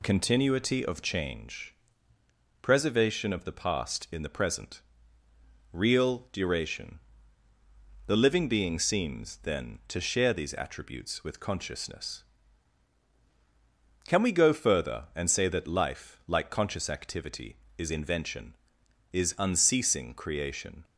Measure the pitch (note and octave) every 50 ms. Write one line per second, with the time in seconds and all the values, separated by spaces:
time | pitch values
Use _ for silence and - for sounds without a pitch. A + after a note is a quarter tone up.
0 | - - G2+ F2+ - - A#2+ B2+ C#3 C3+ C3 C3 - - C3 C3 - - F2 -
1 | - - - F2+ D2+ C2+ A#1+ A1 A1+ A#1+ - - - - _ _ _ _ _ _
2 | _ _ _ _ _ _ _ _ _ _ _ _ - - C3 C#3 D3+ D#3 A#2 A#2+
3 | A2+ A2 - - - G#2 F#2+ F2 - - - - - F2+ E2 C2 A#1+ - - -
4 | - - - D#2+ D2+ D2+ - - G2+ F2 - - G1+ - - - _ _ _ _
5 | - - _ _ _ _ _ _ - - - _ _ _ - E2 G2+ A#2 B2 B2+
6 | B2+ B2+ B2+ A#2+ B2 - - G2 F#2+ F2+ F2 E2+ D#2+ - - - - - - -
7 | - - - - - - _ _ _ _ _ _ _ - - - - - - -
8 | - - G2+ A2 B2 C#3 D#3+ F3+ E3+ B2 A2+ G#2+ G2 F2 E2 D#2+ - - A2 G2+
9 | F2 D2+ B1+ A1 G#1+ - - - - E2+ D2 C2+ B1 A#1 G#1+ - - - - F2+
10 | F2 - - A#2+ B2 B2 A2 F2 D2 C#2 - - C#2 - - - - - - A#1+
11 | G1+ - - - - D#2+ - - - - G2 F2+ - - - - - - - -
12 | - - - - - _ _ _ _ _ _ _ _ _ _ _ _ _ _ _
13 | _ _ _ _ _ _ _ _ _ _ _ _ _ _ _ _ _ _ _ _
14 | _ - E3+ F#3 A3+ B3 F#3+ E3+ E3 D#3 D3+ - - A2+ G2 F2 D#2 C2+ A#1 A1+
15 | C#2+ - - E2 F2 E2+ - - F#2+ F#2 E2+ E2+ D2 D2 E2+ F#2 E2+ C#2 C2+ -
16 | - - - _ _ - E2+ E2 - - - - G#2 G2 - D#2+ - - D2 -
17 | - - - F2 C#2+ C#2+ - - B1 G#1 - - - - _ - E2+ D2+ D#2+ D#2
18 | D2+ D#2+ F2 E2+ D#2 - - - G#1+ D2+ - _ _ _ _ _ _ _ _ _
19 | _ _ - F2+ F2+ E2+ - - G2 F#2+ F2+ - - - B2+ B2+ A2+ - - D2
20 | B1 A#1 A1+ - - D#2 D2+ D2 C#2+ C#2+ - - - - - D2+ D#2 _ _